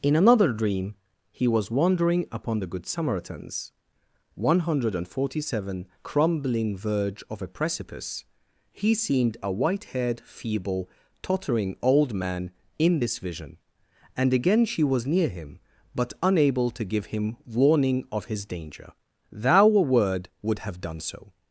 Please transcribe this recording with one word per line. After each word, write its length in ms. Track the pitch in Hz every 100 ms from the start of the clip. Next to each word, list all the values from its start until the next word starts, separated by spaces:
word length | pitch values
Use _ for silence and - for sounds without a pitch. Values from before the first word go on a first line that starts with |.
In 120 | 143
another 360 | 156 202 240 170
dream 440 | 110 110 95 95 - _ _ _
he 180 | _ 123
was 220 | 113 101
wandering 560 | 120 175 180 170 175 -
upon 300 | 113 - 110
the 80 | 95
GOOD 200 | 92 -
SAMARITANS. 880 | - 156 95 - 80 87 - - _ _ _ _ _ _
One 260 | - 113 180
hundred 320 | 165 147 117 92 87
forty 380 | - 135 156 -
seven 400 | 113 98 92 95 _
crumbling 760 | - 143 165 165 135 117 110 98
verge 440 | 107 104 101 104 -
of 120 | 107
a 80 | 92
precipice, 720 | - 165 - - 65 - - _ _ _ _ _
he 240 | - 208
seemed 420 | 220 - 135 120 -
a 80 | 101
white 360 | 95 147 196 -
haired, 300 | 127 123 120
feeble, 680 | - - 117 107 95 95 92 _ _ _
tottering 540 | - 185 - 117 98 -
old 320 | 127 143 143
man 380 | 101 92 90 90 _ _ -
in 240 | 165 170
this 180 | 120 -
vision, 400 | 92 82 76 80 _ _ _ _ _
and 200 | - 131
again 320 | 127 151 220 226
she 160 | -
was 240 | 147 131 123
near 240 | 175 156
him, 300 | 87 76 80 _ _ _
but 180 | 131 123 -
unable 480 | 185 190 143 127 123
to 160 | -
give 220 | 101 107 -
him 320 | 107 107 117 -
warning 580 | 113 139 156 135 127 -
of 140 | 107 -
his 180 | 104
danger, 480 | 101 87 78 - - _ _ _ _
thou 320 | 104 120 175
a 160 | 214 208
word 480 | 143 127 98 95 92 _
would 160 | 107 107
have 240 | 113 90
done 180 | 85 82
so. 320 | - - - _ _